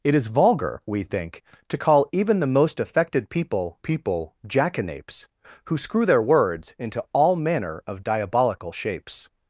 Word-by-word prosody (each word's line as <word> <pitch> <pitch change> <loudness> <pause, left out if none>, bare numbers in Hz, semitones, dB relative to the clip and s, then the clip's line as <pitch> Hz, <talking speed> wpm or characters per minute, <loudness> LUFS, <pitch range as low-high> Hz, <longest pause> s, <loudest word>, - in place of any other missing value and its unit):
It 145 +1 +3
is 115 -7 0
vulgar, 215 - +3
we 105 -1 -3
think, 95 -3 -7 0.3
to - - -3
call 145 -3 +5
even 205 +2 +2
the 150 - +1
most 140 +4 +3
affected 165 +1 0
people 90 - -3
people 85 - -3
"jackanapes, - - -2 0.4
who 160 - -2
screw 225 +10 0
their - - +5
words - - +2
into - - -6
all 185 - +5
manner 155 - -3
of 95 -2 -10
diabolical 110 -3 0
shapes." - - -7
140 Hz, 150 wpm, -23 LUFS, 100-170 Hz, 0.4 s, call